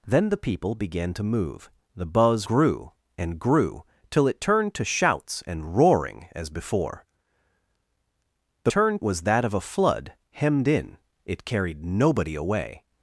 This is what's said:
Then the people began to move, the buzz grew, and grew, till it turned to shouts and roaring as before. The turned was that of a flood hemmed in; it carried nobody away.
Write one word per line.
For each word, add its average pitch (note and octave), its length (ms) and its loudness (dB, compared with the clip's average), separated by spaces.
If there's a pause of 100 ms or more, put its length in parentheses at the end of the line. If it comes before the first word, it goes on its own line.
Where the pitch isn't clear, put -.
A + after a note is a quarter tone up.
Then B2+ 240 2
the G2+ 80 0
people G2 380 -4
began F2 380 -4
to G2+ 100 -6
move, G#2 460 -4 (260)
the F#2 100 -6
buzz A2+ 440 2
grew, A#2 480 0 (240)
and E2+ 220 -4
grew, A#2 440 2 (280)
till C#3+ 160 4
it - 140 -2
turned G#3 340 0
to A2 100 -4
shouts - 640 -2
and E2 300 -6
roaring D#2 560 4
as D#2+ 160 -8
before. E2 560 -4 (1600)
The A#2+ 100 2
turned G#3 340 2
was F#2 220 -2
that A2 220 2
of G2+ 80 -2
a G2 80 0
flood F2+ 520 -2 (180)
hemmed D3 360 2
in; F2 300 0 (280)
it - 200 -8
carried E2+ 400 -4
nobody G2 500 0
away. D#2 480 -6 (200)